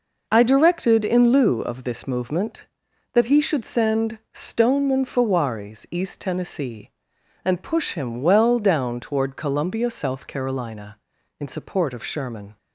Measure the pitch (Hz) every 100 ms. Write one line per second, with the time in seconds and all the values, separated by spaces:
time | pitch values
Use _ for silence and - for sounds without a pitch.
0 | _ _ _ 220 240 269 320 339 240 226
1 | 208 240 240 269 226 113 - 127 123 117
2 | - 123 117 156 226 - - _ _ _
3 | _ 240 226 294 294 277 - 233 220 220
4 | 226 220 _ - - - 233 277 277 269
5 | 262 - 233 180 139 113 101 110 - 175
6 | 190 - 196 180 180 - 131 110 - _
7 | _ _ _ _ 185 180 - 330 - 170
8 | 127 117 147 208 233 240 202 156 123 120
9 | - 139 135 - 151 143 170 220 240 -
10 | 156 135 - 139 131 135 120 107 104 -
11 | _ _ _ _ 143 160 - 196 151 117
12 | - 151 127 113 101 107 _